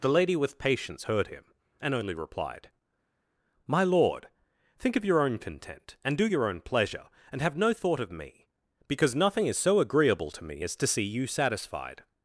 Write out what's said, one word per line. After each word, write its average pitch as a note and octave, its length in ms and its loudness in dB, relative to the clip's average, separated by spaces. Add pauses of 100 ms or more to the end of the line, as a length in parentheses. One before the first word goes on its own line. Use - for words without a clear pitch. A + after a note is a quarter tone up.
The C3 80 2
lady F3+ 260 2
with C#3+ 220 -2
patience - 480 -2
heard G#2+ 240 0
him, C#2 180 -16 (360)
and C#3 120 -4
only G#2 220 -4
replied, D#2 560 -8 (960)
"My E3+ 180 0
lord! D#3 440 4 (500)
think B3+ 200 -2
of G#3 80 -2
your E3 160 4
own B2+ 160 2
content, - 680 -14
and C#3 140 0
do A3 100 2
your D3+ 240 2
own F2 120 -6
pleasure, A2 440 -2 (260)
and C3+ 100 -6
have D#3 140 -2
no G#3+ 180 2
thought F3 260 -2
of G#2 120 -6
me; D2+ 360 -14 (400)
because C3+ 280 2
nothing G3 300 2
is A#2 140 0
so G3 200 4
agreeable A#2 520 2
to - 120 -14
me D2+ 220 -8
as - 140 -6
to C#3+ 100 0
see A2+ 160 0
you A2+ 240 -4
satisfied." F#2+ 760 -4 (220)